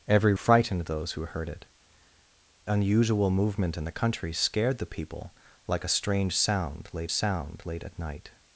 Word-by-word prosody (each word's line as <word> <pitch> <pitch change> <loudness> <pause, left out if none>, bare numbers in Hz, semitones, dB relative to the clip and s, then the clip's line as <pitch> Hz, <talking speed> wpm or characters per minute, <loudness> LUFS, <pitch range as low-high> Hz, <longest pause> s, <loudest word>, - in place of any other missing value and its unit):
Every 105 0 +6
frightened 110 -3 +4
those 80 +1 -4
who 80 - -6
heard 80 0 -7
it. - - -11 1.0
Unusual 105 0 +3
movement 95 -3 0
in 80 - -5
the 80 - -6
country 115 -8 -2
scared 115 +9 +1
the - - -5
people 80 - -10 0.3
like - - -2
a - - -5
strange 100 -3 +2
sound 85 -7 +1
late 85 -1 -5
sound 95 -4 -1
late 85 -1 -7
at - - -13
night. 80 -4 -9
95 Hz, 160 wpm, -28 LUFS, 80-105 Hz, 1.0 s, Every